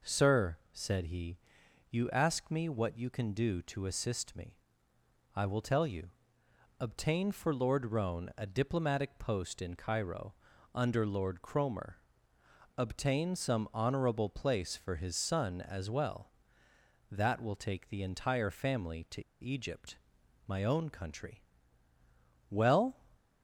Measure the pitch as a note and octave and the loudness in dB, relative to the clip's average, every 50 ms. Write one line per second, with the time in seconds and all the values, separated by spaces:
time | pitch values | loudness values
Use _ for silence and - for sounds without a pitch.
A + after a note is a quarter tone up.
0 | - - - - C#3+ C#3 C#3 B2 G2 F2 E2 - _ _ _ - - - G2+ F#2+ | -6 -4 2 6 6 8 8 6 4 2 -2 -8 _ _ _ -10 -2 0 0 0
1 | F2 D#2+ F2+ F2 E2+ E2+ F2+ - _ - - - - - _ _ _ _ - A#2 | 0 -2 -4 -4 -4 -6 -8 -10 _ -20 -20 -20 -20 -20 _ _ _ _ -2 -2
2 | A#2+ A#2+ - B2+ D3 E3 E3 - - - D#3+ D#3+ E3 E3 C#3+ A2 A2+ G#2+ A2 A#2 | -2 0 2 2 2 2 0 -2 -4 -4 -4 -2 -2 -2 0 0 0 0 0 -4
3 | A#2+ B2+ - - A#2+ G#2+ G2 G#2 A#2 A2+ F#2+ F2 - - - - F#2+ F#2+ F#2 - | -6 -6 -2 -2 -2 -2 0 0 0 2 0 -2 -4 -6 -6 -4 -4 -2 -2 -2
4 | - A#2+ A#2 - - - - - F2 - - _ _ _ _ _ _ _ _ _ | -4 -4 -4 -4 -6 -8 -10 -14 -14 -14 -16 _ _ _ _ _ _ _ _ _
5 | _ _ _ _ _ _ _ G2 G2+ G2 G2 A2 - - C3+ D3 E3 D3 F#2+ E2 | _ _ _ _ _ _ _ -2 -2 0 0 -2 0 2 2 2 2 0 -2 -8
6 | D2+ F2 - _ _ _ _ _ _ _ _ _ - _ _ _ C3 A2 - - | -8 -10 -16 _ _ _ _ _ _ _ _ _ -20 _ _ _ -6 -6 -6 -2
7 | - D#3 D#3 F3 F#3+ G#3 - - - E3 D3+ B2 B2+ B2+ C3+ C#3+ B2 A2 A2 A2 | 0 2 2 2 2 0 -2 0 0 0 2 2 4 4 4 2 0 0 0 2
8 | G2+ F2+ F2 E2+ F2+ - - - G#2+ G2 F#2+ C3 C#3 - - E3+ E3 D3 C#3 C3+ | 2 2 0 -2 -4 -8 -6 -8 -8 -2 0 0 0 2 0 0 2 2 2 2
9 | C#3 - - _ - - G#2+ G2 F2+ - - - F#2+ E2+ F2 - - - A2 A2+ | 0 -2 -4 _ -2 0 0 0 0 -4 -6 -6 -6 -6 -6 -6 -2 -2 0 0
10 | G#2 F2 F2 E2+ - G2+ - _ _ - - - - _ - - B2 B2 A2+ A#2 | 0 -2 -4 -6 -8 -10 -14 _ _ -20 -20 -20 -20 _ -2 0 0 2 4 2
11 | A2 G#2 G2 G2+ F#2+ F#2+ F2+ F2 - - - D3 C#3+ C#3 G#2+ F2+ - - - - | 2 2 2 0 0 0 -2 -6 -12 -2 0 0 0 0 -2 -4 -6 -10 -12 -18
12 | _ _ _ _ _ _ _ _ _ - - - - - _ - B2+ A2+ - - | _ _ _ _ _ _ _ _ _ -20 -20 -20 -20 -12 _ -4 -2 -2 -2 -2
13 | - C#3+ C3+ C#3+ E3 F3+ F#3 - - - A#2+ A2 G#2+ - - A2 A2 B2 C3+ C3+ | 0 2 2 2 2 0 -2 -2 0 0 2 2 0 -2 -2 0 0 2 2 4
14 | C3 B2 A2+ A2+ G#2+ G2 _ - - C#3 B2+ G2 F2 - - - - - F2+ D2 | 2 2 4 2 0 0 _ -2 0 2 2 2 0 -4 -8 -8 -4 -4 -4 -2
15 | F2+ F2+ E2+ - - - E3 E3 C3 F#2+ F2+ F2+ - - F#2+ G2 F#2+ G#2 A2+ C#3 | -2 -4 -2 -2 -2 0 0 0 0 0 -4 -6 -8 -6 -6 -6 -4 -2 -2 0
16 | D3+ A2 - - - - _ _ _ _ _ _ _ _ _ _ _ _ _ _ | -2 -2 -4 -8 -14 -16 _ _ _ _ _ _ _ _ _ _ _ _ _ _
17 | _ _ G#2 G2 G#2 A#2 A#2+ - A#2 A2 G2+ - - G#2+ G2 F2 - - - G2 | _ _ 0 2 4 4 4 2 -2 -4 -4 -2 -2 -4 -4 -4 -4 -6 -4 -4
18 | G2 F#2 F#2 - - C3+ C3 B2 A2 G2 - - - C3+ C3+ A#2+ F2+ E2 D#2+ E2 | -2 -2 -4 -2 0 0 2 2 2 0 -2 -2 0 0 0 0 -2 -4 -6 -6
19 | D#2+ _ - - - _ _ _ - A#2+ C#3 C3+ A2 - D#2+ - - - - - | -8 _ -12 -12 -12 _ _ _ -6 -4 -4 -4 -4 -6 -8 -8 -12 -18 -18 -18
20 | _ _ _ _ _ _ _ _ - - F#2+ F#2+ G2 A2 C#3+ E3 E3 D3+ - - | _ _ _ _ _ _ _ _ -6 -4 -2 2 2 2 2 2 0 -4 -6 -8
21 | F2 D#2+ D#2 - - - - - _ _ _ _ _ _ _ _ _ _ _ _ | -10 -8 -8 -10 -12 -12 -14 -18 _ _ _ _ _ _ _ _ _ _ _ _
22 | - - _ _ _ _ _ _ _ _ G2+ G2+ A2 A#2+ C#3 F#3 A#3 C4 - - | -20 -20 _ _ _ _ _ _ _ _ 2 4 6 8 8 8 6 4 -2 -8
23 | - - - _ _ _ _ _ | -20 -20 -20 _ _ _ _ _